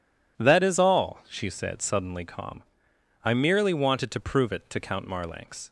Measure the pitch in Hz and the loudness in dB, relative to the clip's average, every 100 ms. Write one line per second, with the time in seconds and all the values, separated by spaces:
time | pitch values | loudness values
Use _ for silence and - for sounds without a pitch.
0 | _ _ _ - 117 175 190 175 185 180 | _ _ _ 2 6 6 4 4 4 4
1 | 95 - _ - 101 - 92 95 - 101 | 2 -8 _ -8 -8 -6 -8 -6 -2 -2
2 | 90 87 85 - 98 - _ _ _ _ | -2 -8 -8 -10 -10 -12 _ _ _ _
3 | _ _ 113 123 147 196 202 160 139 131 | _ _ 0 2 2 2 0 0 0 0
4 | 123 113 - 139 120 92 _ - - 98 | -2 -6 0 0 0 -2 _ -10 -6 -6
5 | - 92 85 78 - - - | -6 -8 -8 -10 -16 -18 -16